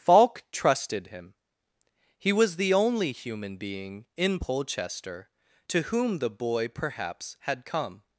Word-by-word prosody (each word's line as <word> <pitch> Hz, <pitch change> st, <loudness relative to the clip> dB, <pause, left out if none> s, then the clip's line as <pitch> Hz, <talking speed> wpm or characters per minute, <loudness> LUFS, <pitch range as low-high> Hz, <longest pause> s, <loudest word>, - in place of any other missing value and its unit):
Falk 220 Hz, +7 st, +8 dB
trusted 135 Hz, -8 st, +1 dB
him. 90 Hz, 0 st, -16 dB, 0.8 s
He 200 Hz, -, +2 dB
was 215 Hz, -4 st, +5 dB
the 190 Hz, +1 st, +3 dB
only 205 Hz, -, +3 dB
human 105 Hz, -5 st, -9 dB
being 100 Hz, +1 st, -9 dB
in 185 Hz, +1 st, +2 dB
Polchester 130 Hz, -, -5 dB, 0.4 s
to 175 Hz, -3 st, +2 dB
whom 230 Hz, -2 st, 0 dB
the 135 Hz, -, 0 dB
boy 115 Hz, +1 st, -2 dB
perhaps 120 Hz, -, -6 dB
had 130 Hz, -3 st, -4 dB
come. 115 Hz, -, -5 dB
135 Hz, 130 wpm, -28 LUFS, -, 0.8 s, Falk